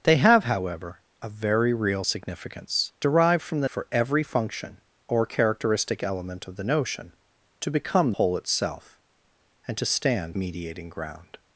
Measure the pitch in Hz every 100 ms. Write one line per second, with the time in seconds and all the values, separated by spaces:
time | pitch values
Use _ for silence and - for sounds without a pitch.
0 | - 156 190 233 123 104 92 85 87 -
1 | _ _ 113 104 107 107 120 117 104 98
2 | 92 98 - 87 - - - - - _
3 | 143 160 165 175 - 151 139 - - 120
4 | 120 147 151 127 113 - 98 - _ _
5 | - 117 113 - 110 110 113 107 - 107
6 | 98 95 90 90 - 95 101 151 127 -
7 | 87 _ _ _ _ _ - 147 - 185
8 | 147 101 95 90 - - 92 76 - _
9 | _ _ _ _ _ _ - 110 - -
10 | 139 117 82 92 92 87 85 85 85 82
11 | 78 78 85 - _